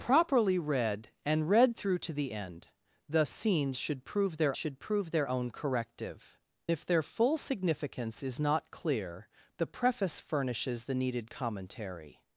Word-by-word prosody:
Properly 250 - +5
read, 120 - 0
and 155 +1 +2
read 235 +5 +7
through 190 -3 0
to 165 - -4
the 145 -3 -2
end, 95 -6 -8 0.4
the 155 +1 +4
"Scenes" 145 - 0
should 135 -1 -3
prove 195 0 0
their 150 -4 +3
should 140 -2 -4
prove 200 +2 -1
their 150 -5 +2
own 125 -1 -1
corrective; 125 -4 -4 0.3
if 165 - 0
their 170 -2 +4
full 245 - +2
significance 150 - -2
is 130 0 -4
not 150 +1 +1
clear, 105 - -3 0.3
the 165 - +1
preface 240 -4 0
furnishes 125 -4 -2
the 135 - -3
needed 125 -3 -1
commentary. 95 - -7
145 Hz, 150 wpm, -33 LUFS, 120-180 Hz, 0.4 s, read